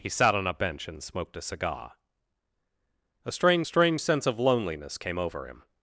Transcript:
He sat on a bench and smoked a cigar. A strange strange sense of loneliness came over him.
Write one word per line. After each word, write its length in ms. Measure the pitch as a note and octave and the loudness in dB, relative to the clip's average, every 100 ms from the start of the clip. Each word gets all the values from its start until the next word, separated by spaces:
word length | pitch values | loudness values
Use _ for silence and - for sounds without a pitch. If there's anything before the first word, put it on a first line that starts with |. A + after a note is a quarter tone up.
He 80 | G2+ | -6
sat 240 | - B2 | 4 4
on 140 | G2+ F#2+ | 4 0
a 60 | |
bench 340 | F2 F#2+ D2 - | -2 -4 -4 -10
and 160 | D#2 | -12
smoked 340 | - F#2 E2+ F2 | -8 -6 -6 -8
a 60 | |
cigar. 480 | - F2+ F2 C2+ A#1 - _ _ _ _ _ _ _ _ _ _ _ _ | -10 -4 -4 -4 -12 -20 _ _ _ _ _ _ _ _ _ _ _ _
A 80 | - | -10
strange 360 | - F3+ F3 | 2 4 4
strange 380 | D3+ E3+ E3+ D#3+ | 2 4 4 2
sense 260 | - D3 C#3 | 0 2 0
of 140 | A2 | 2
loneliness 580 | C3 B2 F#2+ D#2 D2 - | 4 4 0 -6 -10 -8
came 180 | F2+ F2 | -6 -2
over 300 | F2 D2 B1+ | -2 -4 -12
him. 180 | B1 _ _ | -16 _ _